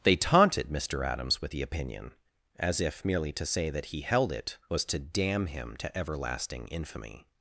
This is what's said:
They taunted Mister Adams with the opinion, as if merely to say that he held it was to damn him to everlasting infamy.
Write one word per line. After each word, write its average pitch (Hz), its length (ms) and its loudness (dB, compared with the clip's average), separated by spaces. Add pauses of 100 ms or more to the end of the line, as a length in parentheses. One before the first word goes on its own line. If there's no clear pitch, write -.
They 95 120 8
taunted 165 560 6
Mister 71 320 -2
Adams 64 400 -2
with - 100 -6
the 69 140 -4
opinion, 62 480 -4 (460)
as 87 240 0
if 78 220 -2
merely 82 300 2
to - 140 -4
say 80 240 0
that 73 160 -4
he 76 140 -6
held 117 300 2
it - 280 -8 (100)
was 78 180 0
to 82 120 -2
damn 95 480 0
him 64 300 -8
to - 200 -6
everlasting 67 720 -4
infamy. 57 600 -8 (140)